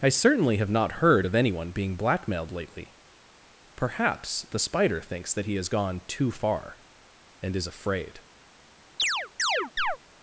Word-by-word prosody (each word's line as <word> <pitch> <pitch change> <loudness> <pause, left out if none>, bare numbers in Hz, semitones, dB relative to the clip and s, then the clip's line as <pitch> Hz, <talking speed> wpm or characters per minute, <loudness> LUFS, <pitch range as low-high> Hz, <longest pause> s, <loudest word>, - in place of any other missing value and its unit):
"I 135 - +6
certainly 140 - +5
have 105 -1 0
not 110 0 +2
heard 160 - +6
of 90 - -2
anyone 90 -8 +2
being 95 -2 -3
blackmailed 80 -1 -1
lately. 85 -4 -11 0.8
Perhaps - - -1
The - - -3
Spider - - +2
thinks 90 0 -4
that 105 0 -4
he 105 -1 -3
has 95 -2 -2
gone 95 -2 -2
too 130 -4 -1
far, 105 -1 -4 0.6
and 95 +1 -4
is 95 -2 -2
afraid. 85 - -5
100 Hz, 135 wpm, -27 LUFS, 90-115 Hz, 0.8 s, I